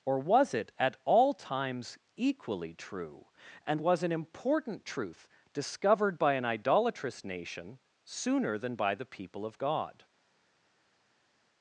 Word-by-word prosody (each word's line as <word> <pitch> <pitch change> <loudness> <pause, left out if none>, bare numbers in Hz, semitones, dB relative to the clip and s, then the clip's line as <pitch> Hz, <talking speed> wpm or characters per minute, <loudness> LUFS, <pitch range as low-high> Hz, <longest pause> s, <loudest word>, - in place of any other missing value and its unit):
or 135 0 +1
was 255 - +5
it - - -2
at - - +2
all 270 +3 +7
times 130 - -5 0.2
equally 215 - -2
true, - - -11 0.4
and 150 +1 -1
was 180 +2 +3
an 175 - +1
important 165 - -2
truth - - -8 0.2
discovered 205 -3 +2
by 145 -4 +5
an 130 -2 -1
idolatrous 120 - +1
nation 90 +4 -9 0.3
sooner 250 - 0
than 125 +2 -5
by 100 -3 +1
the 130 - -9
people 100 -1 -11
of 110 0 -9
God? - - -3
135 Hz, 130 wpm, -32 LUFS, -, 0.4 s, all